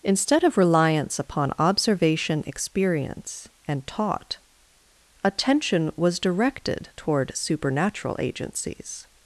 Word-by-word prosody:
Instead 195 - +3
of 340 -9 +4
reliance 160 -6 +4
upon 145 -1 -2
observation, 165 -3 +2
experience, 165 +1 -3 0.2
and 140 -3 -4
taught, 215 -2 -4 0.8
attention 195 - +2
was 175 +2 +1
directed 205 +9 -1
toward 140 -5 -2
supernatural 155 +4 -2
agencies. - - -6
175 Hz, 90 wpm, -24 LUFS, 155-195 Hz, 0.8 s, of